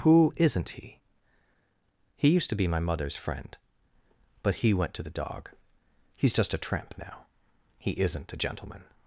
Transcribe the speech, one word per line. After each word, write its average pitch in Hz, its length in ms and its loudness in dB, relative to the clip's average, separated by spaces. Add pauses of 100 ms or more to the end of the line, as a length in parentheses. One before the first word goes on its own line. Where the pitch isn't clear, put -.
"Who 160 340 6
isn't 147 340 2
he?" - 300 -16 (1160)
"He 143 140 4
used 175 200 2
to 113 60 0
be 98 120 0
my 82 120 0
mother's 80 360 -2
friend. - 420 -8 (840)
But 98 140 2
he 110 180 2
went 90 200 0
to - 80 -10
the 80 80 -8
dog. - 400 -8 (680)
He's 120 180 2
just - 200 2
a 80 40 -2
tramp - 400 -6
now. - 280 -14 (520)
He - 140 -4
isn't 85 420 -2
a - 20 -10
gentleman." - 520 -8 (180)